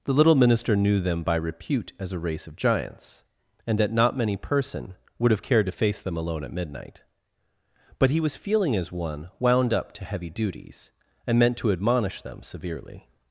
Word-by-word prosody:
The 135 - 0
little 155 +3 +7
minister 120 -4 +4
knew 100 0 +3
them 85 -2 -1
by 85 - +1
repute 85 - -3
as 95 -1 -6
a 90 - -4
race 80 -2 -4
of - - -14
giants, - - -2 0.4
and 110 -1 0
that 105 -1 +2
not 115 +3 +3
many 110 -5 0
person 135 -4 -3 0.2
would 120 0 +4
have 110 - +1
cared 110 -7 +3
to 95 - -2
face 105 +4 -1
them 95 -3 -5
alone 80 -2 -4
at - - -9
midnight; 85 -5 -8 0.9
but 135 -1 +4
he 160 +2 +2
was 155 -2 0
feeling 200 - +1
as 90 -2 -3
one 85 -1 -6
wound 125 -1 +3
up - - -2
to 95 - -10
heavy 90 -3 -6
duties, 95 0 -6 0.3
and 120 0 +2
meant 120 0 +4
to 110 -3 +1
admonish 105 +2 0
them - - -12
severely. 85 -7 -9
105 Hz, 195 wpm, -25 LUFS, 85-120 Hz, 0.9 s, little